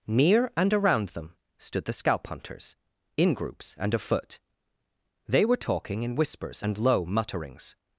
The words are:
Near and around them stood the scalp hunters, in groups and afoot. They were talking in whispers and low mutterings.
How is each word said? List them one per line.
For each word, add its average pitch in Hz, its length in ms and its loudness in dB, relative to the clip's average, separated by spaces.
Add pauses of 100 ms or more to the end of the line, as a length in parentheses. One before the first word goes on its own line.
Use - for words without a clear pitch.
Near 175 500 4
and 190 160 2
around 160 360 2
them 80 260 -10 (220)
stood - 280 -4
the - 80 -2
scalp - 340 0
hunters, - 480 -10 (420)
in 170 160 4
groups - 440 -6
and 101 160 0
afoot. - 460 -2 (880)
They 143 180 4
were 240 120 2
talking 104 460 -2
in 120 120 -4
whispers 110 480 -2
and 104 160 0
low 110 280 2
mutterings. 82 720 -4 (240)